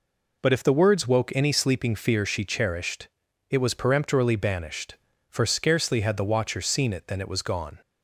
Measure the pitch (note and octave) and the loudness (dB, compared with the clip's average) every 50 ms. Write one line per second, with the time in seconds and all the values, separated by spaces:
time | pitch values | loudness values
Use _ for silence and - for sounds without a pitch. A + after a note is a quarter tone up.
0 | _ _ _ _ _ _ _ _ - C3 C3 - - D3+ C3+ D3 F3+ G3+ G#3 F3 | _ _ _ _ _ _ _ _ 2 2 2 4 2 2 4 6 6 4 4 2
1 | - A#2 B2 B2+ B2 - - C3+ C#3 D3 C#3 - - C#3 C3 - - A#2+ A2 - | 2 2 2 2 2 0 0 0 0 2 2 2 2 2 0 2 0 -2 -2 0
2 | - - A2+ G#2+ G2+ - - - G2+ - - - A#2 F#2+ E2+ F2 F2 - - _ | 0 0 2 2 0 -2 -2 -4 -4 -6 -2 -2 -2 -2 -2 -4 -6 -8 -8 _
3 | - _ _ _ _ _ _ _ _ _ - C3+ B2+ A#2+ - - - B2 C3+ D3 | -14 _ _ _ _ _ _ _ _ _ -2 0 0 0 -2 0 0 2 2 2
4 | C#3+ - - C3+ B2 A#2+ A2+ G#2 F#2 G#2 F#2+ F2 E2 D2+ - - - - - _ | 0 2 2 2 4 2 2 2 0 -2 -2 -2 -6 -10 -10 -12 -12 -14 -16 _
5 | _ _ _ _ _ _ - - A#2 - - - - D#3 E3 D#3+ - - C3 A#2 | _ _ _ _ _ _ -2 -2 0 0 0 0 2 2 2 2 0 0 -2 0
6 | G2+ A2 G#2+ G2 G2+ G2+ A2 A2 A2 - - F#2+ - - - - C3+ A#2+ F#2+ E2 | 0 0 -2 -2 0 0 0 0 -2 -2 -6 -6 -4 -2 -2 0 0 0 -2 -4
7 | _ - G2+ F#2+ G2 F2 F#2 F2+ - - G2 F2 D#2+ C#2+ D#2+ - _ _ _ _ | _ -8 -6 -6 -6 -6 -6 -6 -4 -4 -4 -4 -6 -10 -14 -20 _ _ _ _